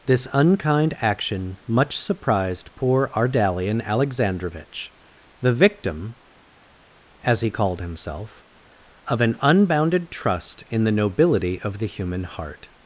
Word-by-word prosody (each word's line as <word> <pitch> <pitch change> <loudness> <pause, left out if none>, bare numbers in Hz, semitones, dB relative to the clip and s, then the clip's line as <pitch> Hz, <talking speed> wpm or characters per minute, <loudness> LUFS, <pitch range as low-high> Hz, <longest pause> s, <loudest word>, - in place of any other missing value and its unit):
This 130 -1 +3
unkind 155 0 +3
action 95 -4 -2
much 130 +6 +1
surprised 95 - -1
poor 130 0 +1
Ardalion 110 -3 +1
Alexandrovitch, 105 - -3 0.5
the 125 0 +3
victim, 115 - +1 1.1
as 120 -2 +2
he 115 - 0
called 100 -4 -2
himself, 85 +5 -8 0.6
of 120 0 +1
an 115 -1 +2
"unbounded 170 +1 +4
trust - - -3
in 110 -1 0
the 110 - +2
nobility 105 - +2
of 100 -1 -6
the 110 - -3
human 90 -2 -6
heart." 90 - -12
115 Hz, 115 wpm, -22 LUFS, 95-140 Hz, 1.1 s, unbounded